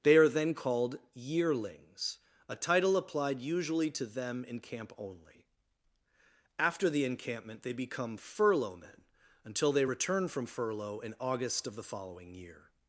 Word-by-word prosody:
They 150 +1 +10
are 155 -1 +11
then 155 +2 +1
called 125 -1 -1 0.2
"yearlings," 140 -2 -2 0.3
a - - -5
title 185 +2 +5
applied 140 -6 -1
usually 160 +2 0
to 135 - -3
them 125 +2 -5
in 120 -1 -9
camp 110 -1 -11
only. 95 -6 -14 1.1
After 170 +2 +3
the 145 -3 +2
encampment 115 -3 -6
they 125 - -4
become 120 -2 -5
"furloughmen" 200 - +1 0.4
until 110 +8 +2
they 140 -1 +4
return 180 +8 +1
from 135 -6 -4
furlough 105 -3 -5
in 110 -1 -10
August 130 -2 -1
of - - -9
the 115 - -9
following 90 -2 -11
year. 85 -4 -18
125 Hz, 145 wpm, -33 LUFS, 110-155 Hz, 1.1 s, are